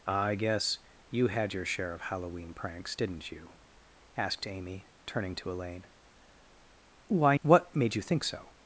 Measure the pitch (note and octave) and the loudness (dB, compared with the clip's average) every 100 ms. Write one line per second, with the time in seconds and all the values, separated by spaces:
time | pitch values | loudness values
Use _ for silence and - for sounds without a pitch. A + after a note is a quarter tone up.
0 | - G2 G2+ G#2 A2 G#2+ - - - - | 0 0 0 2 2 2 0 -4 -10 -20
1 | - A#2 A#2+ A2 G#2 G2 F2 - F2+ E2+ | -6 0 2 2 -2 -2 -4 -2 -4 -6
2 | - F#2+ F2+ F2 E2+ E2 F#2+ E2+ - - | -6 -4 -4 -8 -10 -8 -8 -8 -10 -4
3 | A2 E2 - D#2 E2 - - - - - | -4 -4 -10 -12 -16 -20 -20 -20 -20 -20
4 | - - G2 - G#2+ F#2+ F2+ F#2+ - - | -12 -4 -4 -4 -6 -8 -8 -10 -14 -18
5 | - A#2+ F#2+ F2+ F#2+ F2+ F2+ F2+ - - | -6 -4 -2 -4 -6 -6 -6 -10 -16 -20
6 | - - - - - - - - - - | -20 -20 -20 -20 -20 -20 -20 -20 -20 -20
7 | - F#3 D3 C#3+ D3 F3 - D3 A#2 G#2+ | 0 4 6 6 8 8 8 2 2 0
8 | - D#3+ - - - - | 0 -2 -2 -8 -14 -20